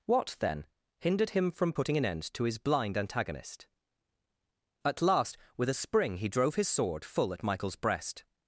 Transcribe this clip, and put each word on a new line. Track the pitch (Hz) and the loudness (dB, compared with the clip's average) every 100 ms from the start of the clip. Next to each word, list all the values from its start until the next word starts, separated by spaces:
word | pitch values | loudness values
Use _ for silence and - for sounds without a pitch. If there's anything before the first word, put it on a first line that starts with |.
What, | - 247 - - | 4 2 2 -2
then, | 95 76 - _ _ _ | -2 -2 -8 _ _ _
hindered | 170 190 220 | 0 2 2
him | 196 180 | 2 0
from | - 170 | 0 0
putting | 151 135 151 | 0 0 2
an | |
end | 113 82 - | 0 -2 -6
to | - | -2
his | 117 113 | -2 0
blind | 139 147 107 98 | 0 0 0 -2
antagonist? | 101 120 101 71 - - - _ _ _ _ _ _ _ _ _ _ _ | -2 -4 -4 -8 -12 -18 -20 _ _ _ _ _ _ _ _ _ _ _
At | 147 139 | -4 2
last, | 175 175 117 - - - | 4 4 2 -6 -16 -2
with | 123 | -2
a | |
spring | 135 - 220 151 90 | -2 0 2 2 0
he | 107 | 0
drove | 127 135 | 2 2
his | 175 202 | 2 0
sword | - 104 78 | 0 0 -2
full | - - 95 | -4 -2 0
at | 87 | 0
Michael's | 104 95 98 | -2 -2 -4
breast. | - 113 90 - - _ _ | -2 0 0 -4 -14 _ _